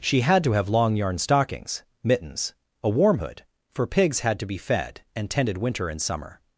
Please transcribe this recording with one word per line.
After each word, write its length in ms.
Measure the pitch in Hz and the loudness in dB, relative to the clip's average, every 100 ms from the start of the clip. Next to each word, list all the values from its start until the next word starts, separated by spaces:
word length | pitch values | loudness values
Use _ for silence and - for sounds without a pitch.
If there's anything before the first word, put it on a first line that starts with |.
She 180 | - 135 | 2 2
had 220 | 123 185 | 4 4
to 80 | 151 | 4
have 140 | 104 98 | 2 2
long 280 | 113 113 | 2 4
yarn 240 | 107 98 90 | 2 0 -2
stockings, 640 | - 143 135 - - - _ _ | 2 2 2 -6 -10 -12 _ _
mittens, 520 | 113 123 78 71 - _ _ _ | 0 0 0 -8 -8 _ _ _
a 80 | 110 | -2
warm 300 | 110 202 151 | 4 4 2
hood, 280 | 71 58 _ _ _ | -2 -10 _ _ _
for 160 | - 120 | -4 0
pigs 320 | - 185 131 | 2 2 2
had 180 | 117 107 | -2 -2
to 80 | 98 | -4
be 120 | 95 | -8
fed 420 | - 110 62 - _ 110 | -2 -2 -2 -12 _ -10
and 120 | 107 | -4
tended 300 | 143 120 90 | 0 0 0
winter 300 | 120 127 87 | -4 -4 -6
and 120 | 78 | -4
summer. 400 | - 78 73 - _ | -4 -6 -8 -18 _